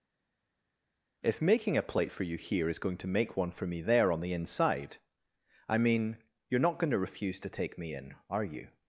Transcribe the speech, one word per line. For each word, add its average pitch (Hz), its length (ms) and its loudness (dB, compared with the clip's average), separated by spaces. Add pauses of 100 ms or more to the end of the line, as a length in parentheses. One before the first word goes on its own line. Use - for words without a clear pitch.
(1200)
If - 200 0
making 190 340 2
a 107 60 4
plate - 300 0
for - 120 -4
you 85 140 -2
here 82 320 0
is 82 100 -2
going 92 180 -2
to 95 100 -6
make 104 280 0
one 87 160 0
for - 140 -6
me 85 160 -4
there 107 300 4
on 82 100 0
the 90 120 -2
inside, 90 640 0 (720)
I 110 100 2
mean 113 400 2 (320)
you're 123 100 2
not 165 200 2
going 156 120 2
to 110 60 2
refuse 92 440 -2
to 95 80 -8
take - 280 -4
me 82 160 -6
in, 67 220 -10 (140)
are 107 140 -2
you?" 76 260 -8 (180)